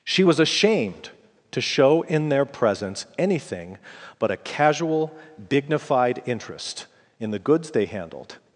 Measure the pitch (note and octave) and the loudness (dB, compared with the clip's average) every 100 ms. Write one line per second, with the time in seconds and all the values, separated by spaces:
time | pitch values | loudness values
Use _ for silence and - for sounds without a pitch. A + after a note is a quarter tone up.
0 | - - F#3 D#3 D#3 - G3+ G#3 G#2 E2+ | -2 4 4 4 2 2 2 2 -2 -8
1 | - - _ _ _ - - - C3+ D#3+ | -18 -20 _ _ _ -6 -2 4 6 6
2 | - D#3 D3+ C#3 C#3 - A2+ G2 G2 G2 | 2 -2 2 0 0 0 0 0 -6 -8
3 | - - F#3 E3+ - F#2 F2 G2 - - | -10 -4 0 0 -4 -10 -10 -16 -20 -20
4 | - - A2 F#2+ - - D3+ D3+ E3 D#3 | -20 -4 -2 -2 -6 2 2 2 -2 -2
5 | D#3 - - - G2+ C#3 C#3+ D3+ - C3 | -2 -8 -20 -20 0 0 0 -4 0 2
6 | B2 B2 - A2+ - D2+ - - - _ | 2 0 -4 -6 -8 -12 -12 -12 -16 _
7 | _ _ A2 G#2 F#2+ D#3+ D#3+ A#2+ G2 G#2 | _ _ -6 -4 2 0 2 -2 -2 -6
8 | E2 C#2 - - _ | -12 -14 -18 -20 _